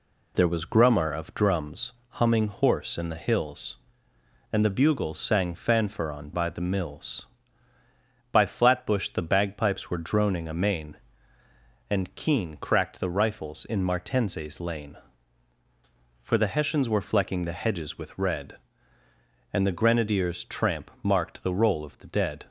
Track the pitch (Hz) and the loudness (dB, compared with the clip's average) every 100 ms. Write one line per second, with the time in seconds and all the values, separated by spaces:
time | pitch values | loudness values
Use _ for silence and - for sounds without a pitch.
0 | _ _ _ - 87 85 78 110 123 104 | _ _ _ 2 4 2 2 6 6 6
1 | 78 78 80 - 104 85 76 78 - _ | 2 -4 -8 0 2 2 -2 -8 -10 _
2 | _ - 117 113 107 - 135 82 - - | _ 0 2 4 0 2 2 2 -2 -6
3 | 85 80 - 107 76 - - - _ _ | -4 -4 0 0 0 -4 -6 -8 _ _
4 | _ _ _ _ _ 107 107 98 147 131 | _ _ _ _ _ 2 2 4 2 2
5 | 80 80 - 104 87 85 - 113 104 - | -4 -4 0 2 0 -2 2 2 2 -2
6 | 80 73 76 85 85 85 90 98 80 71 | -4 -4 -6 -2 -2 -2 -2 -2 -4 -8
7 | - - - _ _ _ _ _ _ _ | -12 -14 -16 _ _ _ _ _ _ _
8 | _ _ _ 110 101 - 120 127 - 101 | _ _ _ 2 2 4 4 4 0 -2
9 | - - 82 95 101 - 107 95 - 87 | -2 -6 0 0 0 -2 -2 -2 -6 -6
10 | 82 107 104 90 82 80 101 87 78 - | -2 0 0 -2 -4 -2 0 -2 -8 -16
11 | _ _ _ _ _ _ _ _ _ 98 | _ _ _ _ _ _ _ _ _ -2
12 | 92 - - 143 85 78 - 104 92 - | -2 -4 0 0 -2 -8 0 2 0 -4
13 | 92 90 110 - 76 78 - 107 92 90 | -2 0 0 -2 -10 -8 -4 -2 0 -2
14 | - 131 107 87 78 - 87 80 71 73 | -2 -2 0 -4 -6 -6 -6 -6 -10 -16
15 | - _ _ _ _ _ _ _ _ _ | -20 _ _ _ _ _ _ _ _ _
16 | _ _ - 113 101 147 147 151 120 107 | _ _ -2 0 2 0 0 0 0 0
17 | - 107 95 90 85 85 117 95 76 - | 2 0 2 -2 -4 -2 -2 -2 -8 -10
18 | - - 95 76 71 - _ _ _ _ | -12 -4 -2 -2 -8 -18 _ _ _ _
19 | _ _ _ _ _ 101 98 87 113 120 | _ _ _ _ _ 0 0 4 4 4
20 | 107 101 90 85 - - 104 80 - - | 2 0 0 -4 -10 -2 0 0 -8 -6
21 | 101 95 82 - 92 92 110 80 73 - | 2 2 0 -6 -4 2 2 0 -6 -12
22 | 80 104 87 73 - | -6 -2 -2 -4 -14